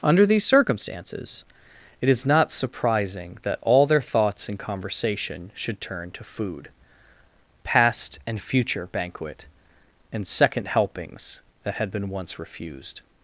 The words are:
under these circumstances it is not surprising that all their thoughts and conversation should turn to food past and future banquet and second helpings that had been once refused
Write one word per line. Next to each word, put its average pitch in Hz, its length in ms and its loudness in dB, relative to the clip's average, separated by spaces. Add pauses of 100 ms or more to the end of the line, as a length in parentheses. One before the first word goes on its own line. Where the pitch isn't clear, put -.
under 175 220 6
these 208 200 2
circumstances - 1000 0 (560)
it 131 80 4
is 127 160 4
not 147 260 4
surprising 98 920 -2
that - 180 -2
all 135 240 6
their 147 160 4
thoughts 107 480 0
and 101 80 -6
conversation 95 960 -4
should - 280 -6
turn 87 300 -8
to - 120 -14
food 90 460 -6 (960)
past - 600 2
and 110 160 -4
future 120 500 -2
banquet 85 540 -8 (680)
and 107 120 -4
second 123 420 2
helpings - 760 -2 (240)
that 101 100 -4
had 101 160 -4
been 101 180 -4
once 92 300 -8
refused 80 600 -10 (220)